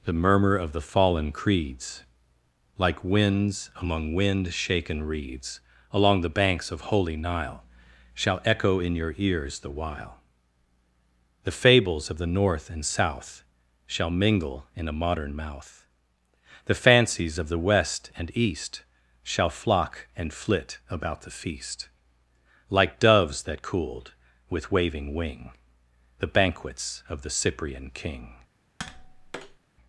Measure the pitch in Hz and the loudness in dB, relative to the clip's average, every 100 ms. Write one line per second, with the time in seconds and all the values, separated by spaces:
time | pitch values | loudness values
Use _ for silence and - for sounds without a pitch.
0 | - 82 90 98 98 98 82 78 - 98 | -2 2 6 6 4 2 -2 -8 0 4
1 | 95 85 76 - 107 95 71 64 - - | 4 4 -2 -2 0 0 0 -10 -14 -16
2 | - _ _ _ _ _ _ - 90 82 | -20 _ _ _ _ _ _ 0 0 0
3 | 90 104 104 98 101 98 - - 87 80 | 0 2 4 2 0 -2 -12 -8 -4 -2
4 | 78 85 101 98 90 - - 90 - 76 | -2 0 0 0 -2 -4 -2 -2 -2 -6
5 | 76 78 67 64 - - _ _ _ 98 | -4 -6 -8 -12 -12 -16 _ _ _ 4
6 | 101 98 85 90 98 87 - 85 - 104 | 4 4 0 0 0 0 -6 -10 -2 0
7 | 87 78 87 85 71 - _ - - - | 0 -4 -4 -4 -6 -12 _ -20 -20 -20
8 | _ - 107 92 110 110 101 95 87 85 | _ -4 -2 0 0 2 2 2 0 -2
9 | 80 76 101 87 71 - - 71 80 73 | -4 -2 0 0 -4 -10 -12 -8 -8 -8
10 | 55 - _ _ _ _ _ _ _ _ | -14 -18 _ _ _ _ _ _ _ _
11 | _ _ _ _ - - 127 127 92 80 | _ _ _ _ -10 4 8 8 6 -4
12 | - 82 85 92 101 80 - 80 76 - | -6 -4 0 2 2 2 -6 -8 -4 0
13 | 90 67 - - _ _ _ _ _ - | 0 -2 -14 -20 _ _ _ _ _ -4
14 | 85 87 104 104 76 65 - - 80 78 | -2 2 2 2 -2 -10 -14 -10 -8 -4
15 | 85 85 73 73 78 71 - - _ _ | -2 -2 -4 -8 -10 -12 -18 -20 _ _
16 | _ _ _ _ _ - - 104 131 120 | _ _ _ _ _ -14 -2 4 8 8
17 | 113 - 85 78 78 85 87 104 80 - | 6 -2 -4 -4 -4 -2 4 4 4 -6
18 | - - 85 120 117 76 - - _ _ | -12 -10 -6 -2 -2 -2 -12 -14 _ _
19 | _ _ - - 87 - 117 95 78 - | _ _ -6 0 0 0 2 2 2 -8
20 | - - 82 - - 92 - - _ 82 | -16 -8 -8 -6 0 0 -2 -18 _ -6
21 | 85 73 - - 92 76 - - - _ | -6 -8 -12 -12 -10 -10 -12 -14 -16 _
22 | _ _ _ _ _ _ _ 95 92 - | _ _ _ _ _ _ _ 4 4 6
23 | 113 107 82 69 - 78 - 95 71 60 | 6 6 4 -4 -10 -10 -4 -4 -4 -8
24 | - _ _ _ _ 85 - 95 87 76 | -16 _ _ _ _ -8 0 0 0 -4
25 | 71 78 80 62 - - _ _ _ _ | -8 -6 -6 -8 -18 -20 _ _ _ _
26 | _ _ 87 104 95 - 69 65 - - | _ _ 2 4 4 2 -12 -10 -10 -12
27 | - 78 67 - 95 - 76 65 67 - | -12 -10 -6 -2 -2 -2 -8 -8 -14 -10
28 | 85 67 58 - _ _ _ _ - - | -10 -10 -16 -20 _ _ _ _ -14 -14
29 | - - - - - - _ _ | -20 -20 -18 -16 -18 -20 _ _